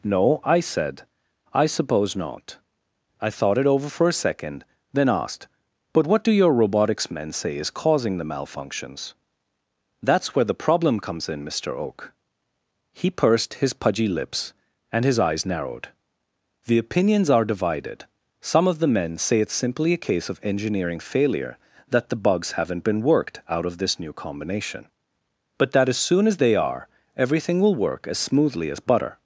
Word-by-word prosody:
"No," 105 +9 +3
I 165 +5 +4
said, 170 - -4 0.5
"I - - +4
suppose 100 -1 0
not." 95 -5 -9 0.6
I - - 0
thought 100 +5 +1
it 140 - +3
over 140 +1 +2
for 170 +4 +2
a 170 - -1
second, 70 -2 -4 0.3
then 140 -1 +3
asked, - - -3 0.5
"But 160 -2 +4
what 215 +3 +3
do 225 - +4
your 190 -6 +6
robotics 110 -2 +2
men 75 -2 -8
say 70 - -4
is 75 - -3
causing 130 -12 0
the 80 - -6
malfunctions?" 70 -3 -9 0.9
"That's - - +2
where - - +3
the - - -4
problem 160 -7 +3
comes 85 -5 -7
in, 75 -2 -6
Mister 75 - -5
Oak." - - -10 0.8
He 180 +2 -2
pursed 115 - +2
his 135 -2 0
pudgy 110 -2 0
lips, 90 -5 -4 0.4
and 115 +2 0
his 135 -4 +3
eyes 80 -7 +1
narrowed. - - -6 0.8
"The 115 0 +3
opinions 190 - +2
are 115 -1 +5
divided. 95 -6 -4 0.4
Some 165 +4 +3
of 180 -4 0
the 165 - +2
men 85 - 0
say 115 - +2
it's 110 - -1
simply 155 +7 0
a 175 - -5
case 85 - -1
of - - -7
engineering 100 -4 -3
failure 105 - -1 0.3
that 120 0 +1
the 125 - -2
bugs 90 -6 0
haven't 85 +1 -4
been 110 -1 0
worked 155 +7 +2
out 85 +1 -2
of 85 -1 -7
this 95 0 0
new 80 -4 -10
combination, 85 +9 -7 0.7
but - - +2
that 130 -1 +5
as 125 - 0
soon 185 +8 +4
as 220 -3 +3
they 120 -7 +4
are, - - -2 0.3
everything 160 +7 +1
will 205 -1 +5
work - - -3
as - - -4
smoothly 135 - +1
as - - -7
butter. - - 0
115 Hz, 170 wpm, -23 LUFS, -, 0.9 s, your